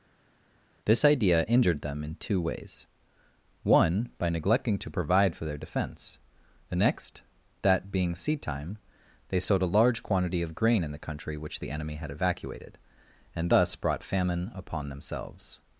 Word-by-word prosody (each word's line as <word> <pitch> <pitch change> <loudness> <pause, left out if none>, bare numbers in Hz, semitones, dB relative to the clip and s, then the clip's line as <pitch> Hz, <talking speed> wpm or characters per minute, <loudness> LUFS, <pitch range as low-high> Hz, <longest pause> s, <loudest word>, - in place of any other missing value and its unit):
This 110 +7 +6
idea 100 - +5
injured 105 -10 +2
them 75 0 -5
in 80 +1 -7
two 95 0 -2
ways: 80 - -4 0.8
one, 100 +9 +3
by 85 -1 -1
neglecting 100 +5 +1
to - - -9
provide 90 +1 +3
for - - -8
their 75 -1 -5
defense; - - -3 0.5
the - - -4
next, - - +1 0.4
that, 95 0 +2
being 90 -3 0
seed 150 - +2
time, 80 +8 -6 0.5
they 90 -1 0
sowed 95 0 +5
a 95 +2 +1
large 115 +1 +4
quantity 90 -3 0
of 80 -1 -5
grain 110 +1 +3
in 75 - -4
the 75 +1 -11
country 75 0 -6
which 75 0 -6
the - - -7
enemy 75 0 -5
had 75 -1 -8
evacuated, 90 +5 -4 0.6
and 85 +1 -2
thus - - +6
brought - - -2
famine 90 +1 -2
upon 80 -6 -7
themselves. 70 +1 -4
90 Hz, 160 wpm, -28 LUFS, 80-100 Hz, 0.8 s, This